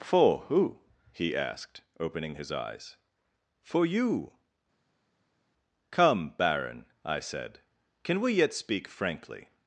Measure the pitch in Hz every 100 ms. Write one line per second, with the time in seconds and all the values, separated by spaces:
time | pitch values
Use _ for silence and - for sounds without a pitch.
0 | - 185 131 69 - 165 190 - _ _
1 | _ - 85 65 65 - - - _ _
2 | 82 82 78 73 73 71 55 55 - -
3 | _ _ _ _ _ _ - 170 170 202
4 | 247 127 67 _ _ _ _ _ _ _
5 | _ _ _ _ _ _ _ _ _ -
6 | 170 110 76 - 85 73 62 60 - _
7 | - 73 - 69 58 - _ _ _ _
8 | - 185 247 202 147 - - 101 - -
9 | 92 71 - 52 - _